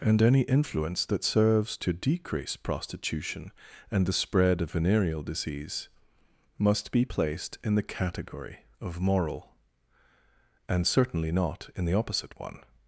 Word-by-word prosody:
And 110 0 +5
any 125 +4 +7
influence 90 - +1
that - - -2
serves 110 0 +3
to 90 - -1
decrease 130 - -2
prostitution 75 -2 -5 0.4
and 95 -3 +2
the 95 - 0
spread 90 -3 +3
of 85 - -3
venereal 85 -2 +2
disease, 75 0 -5 0.7
must 105 0 +2
be 120 0 +4
placed 80 - -3
in 105 -2 +1
the 105 - +3
category 90 -3 -6 0.2
of 85 0 -7
"moral," 95 -4 -1 1.1
and 90 -1 +1
certainly 85 -12 +2
not 90 -1 -1
in 90 - -3
the 85 +2 +1
opposite 110 +3 -1
one. - - -11
95 Hz, 135 wpm, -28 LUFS, 85-110 Hz, 1.1 s, any